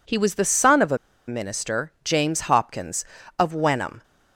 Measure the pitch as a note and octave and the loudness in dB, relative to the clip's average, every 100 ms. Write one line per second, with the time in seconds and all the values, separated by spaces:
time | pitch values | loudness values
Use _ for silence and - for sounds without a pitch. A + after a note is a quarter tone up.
0 | - A3 G#3 - F#3 - B3+ D4 E3+ C3 | -4 -2 0 0 0 4 4 4 2 -2
1 | _ _ - A#2+ G2 G#2+ - A2+ D3+ _ | _ _ -8 -6 -6 -8 -4 -4 -6 _
2 | - D#3+ D3 D#3+ - B2 - - F2 - | -2 0 0 -2 2 2 2 -10 -8 -8
3 | - - - - F3 D#3+ D#3 C3 F#2+ A2 | -10 -20 -12 -2 -2 2 0 0 -4 -10
4 | _ _ _ | _ _ _